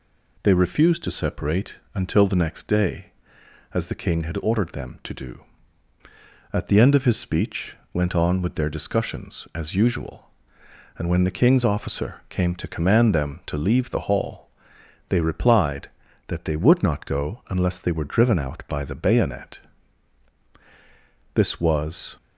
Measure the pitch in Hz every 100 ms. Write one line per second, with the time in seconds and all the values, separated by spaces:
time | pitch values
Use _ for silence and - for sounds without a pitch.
0 | _ _ _ _ 104 90 90 - 165 165
1 | - - 78 - 73 87 - - _ 98
2 | 92 104 101 95 80 - - 107 95 76
3 | - _ _ _ - - _ 90 85 -
4 | - 82 80 85 107 113 87 76 64 65
5 | - - 65 - - _ _ _ _ _
6 | - - - _ _ 95 - 101 127 139
7 | 131 113 - 80 113 - - - _ 87
8 | 87 87 85 92 90 - 76 76 - 113
9 | - 65 - - - 82 80 92 120 98
10 | 50 - _ _ _ _ - - - -
11 | 85 90 90 - 123 131 120 104 - -
12 | - - - - 87 87 - - 87 110
13 | 117 85 73 71 - 73 85 123 123 -
14 | - 101 85 - _ _ _ - - _
15 | _ 92 82 - 123 113 76 71 - _
16 | _ _ - 85 - 78 104 180 90 71
17 | - 71 73 107 - 92 90 - 92 80
18 | 73 - 127 90 67 71 - 73 71 71
19 | 90 120 78 60 - - - _ _ _
20 | _ _ _ _ _ _ _ - _ _
21 | _ _ _ - 101 - 82 78 78 -
22 | - - _